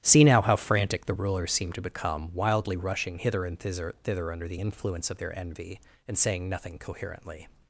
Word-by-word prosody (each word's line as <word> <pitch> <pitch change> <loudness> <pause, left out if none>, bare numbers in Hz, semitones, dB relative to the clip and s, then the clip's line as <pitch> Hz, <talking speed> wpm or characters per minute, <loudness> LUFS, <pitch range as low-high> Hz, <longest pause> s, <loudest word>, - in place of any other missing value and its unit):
See 150 0 +11
now 130 -6 +9
how 105 +1 +4
frantic 100 -1 0
the - - -2
rulers 95 -3 -2
seem 90 -4 +1
to - - -8
become, 80 +1 -5
wildly 105 0 0
rushing 95 -1 -4
hither 95 -2 -1
and 90 0 -8
thither 90 -4 -6
thither 90 -5 -3
under 85 0 -8
the 90 +2 -8
influence 100 -4 -4
of - - -8
their - - -8
envy, 85 -4 -11 0.3
and - - -4
saying 90 +1 +2
nothing 90 -2 -8
coherently. - - -12
95 Hz, 195 wpm, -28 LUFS, 85-100 Hz, 0.3 s, See